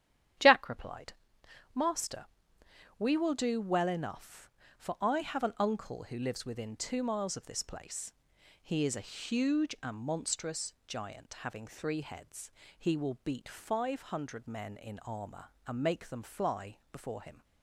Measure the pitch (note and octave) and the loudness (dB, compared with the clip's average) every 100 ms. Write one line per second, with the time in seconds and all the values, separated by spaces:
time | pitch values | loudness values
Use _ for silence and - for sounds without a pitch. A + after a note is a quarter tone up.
0 | _ _ _ _ C#4 - - A#2+ - F2 | _ _ _ _ 10 10 6 -8 -8 -10
1 | - - _ _ - - - B3+ D#4+ D#4+ | -12 -16 _ _ -20 -20 -8 0 2 2
2 | - - - _ _ _ - - - - | -4 -6 -12 _ _ _ -20 -20 -20 0
3 | A#3 D#4 E4 C#4+ B3 A3+ G3 F3+ F3+ F3 | 4 6 4 4 2 2 4 4 4 2
4 | B2+ - - - - _ - - - - | -2 -6 -14 -20 -20 _ -20 -10 -6 0
5 | G#3 D4 D4+ C#4 A#3+ - G#3 A3 - A#2+ | 2 2 0 0 0 2 2 2 -2 -10
6 | - A#2+ B2+ B2 B2+ A#2 A2 A2 - B3+ | -6 -2 0 -2 -6 -6 -6 -6 -4 -2
7 | B3 G#3+ G3 - - - - - - - | 0 0 -2 -4 -6 -8 -6 -10 -8 -10
8 | - _ _ _ - - - D#3+ C#3+ B2 | -10 _ _ _ -20 -20 -2 2 2 0
9 | - - - A#3 C4+ D4+ D4+ - B2+ G#2+ | -8 -10 -2 2 4 4 2 -4 -6 -4
10 | B2+ E3 - - D#3+ D#3+ - _ - A#2+ | -2 -2 0 -2 -2 -4 -8 _ -10 -8
11 | G2+ - - - A#2+ A2 A2 - D#3 D#3 | -6 -10 -16 -8 -8 -8 -12 -6 -2 -2
12 | D3 - - - - - - - F3 D#3 | -4 -12 -14 -16 -16 -18 -20 -2 0 2
13 | C#3+ B2 - B2+ - - - A3 B3+ C4+ | 0 -2 -4 -4 -8 -16 -2 0 0 -2
14 | - D#3+ C#3 A#2 A#2+ A2+ G#2 G2+ A2+ G2+ | -4 -4 -4 -8 -8 -8 -6 -10 -10 -10
15 | - G#2+ G2 F#2+ - _ - B2 D#3 E3+ | -8 -8 -8 -10 -16 _ -6 0 0 0
16 | - B2 A2 - F#3 G#2 G2+ G#2+ _ - | -6 -10 -10 -2 0 0 -6 -14 _ -12
17 | - A2 - - _ _ | -8 -10 -12 -20 _ _